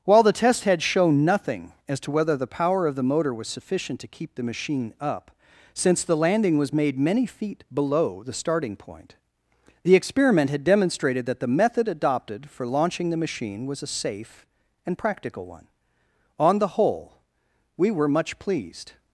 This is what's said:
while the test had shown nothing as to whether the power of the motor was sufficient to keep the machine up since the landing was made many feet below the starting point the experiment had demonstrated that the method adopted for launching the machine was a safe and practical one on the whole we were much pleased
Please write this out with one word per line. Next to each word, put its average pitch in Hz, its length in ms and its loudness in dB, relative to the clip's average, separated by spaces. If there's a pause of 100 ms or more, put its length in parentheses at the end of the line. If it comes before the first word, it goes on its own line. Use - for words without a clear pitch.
while 220 200 8
the 208 100 6
test 240 300 2
had 180 180 2
shown 156 440 2
nothing 113 480 -4 (140)
as 139 140 -4
to 147 100 -8
whether 156 240 0
the 127 120 -6
power 180 400 -2
of 143 80 -2
the 135 80 -4
motor 139 300 0
was 113 140 -10
sufficient - 520 -8
to 104 80 -14
keep - 280 -14
the 127 60 -8
machine 120 560 -6
up 135 320 -8 (440)
since 180 300 2
the 170 120 2
landing 175 420 2
was 143 140 0
made 147 260 0
many 196 280 2
feet - 460 -10
below 139 520 -2
the 127 80 -10
starting 151 460 -4
point - 380 -20 (680)
the 185 120 8
experiment 180 540 2
had 143 140 -4
demonstrated 156 600 2
that 123 140 -4
the 127 80 -2
method 220 380 2
adopted 143 640 -4
for - 180 -10
launching 165 440 -2
the 165 80 -2
machine 123 480 -6
was 139 160 -8
a 147 60 -10
safe - 580 -10 (400)
and 180 120 -4
practical 123 480 -6
one 85 220 -20 (680)
on 180 220 4
the 202 140 0
whole 110 400 0 (640)
we 190 140 2
were 151 180 0
much 156 300 -2
pleased 120 560 -6 (200)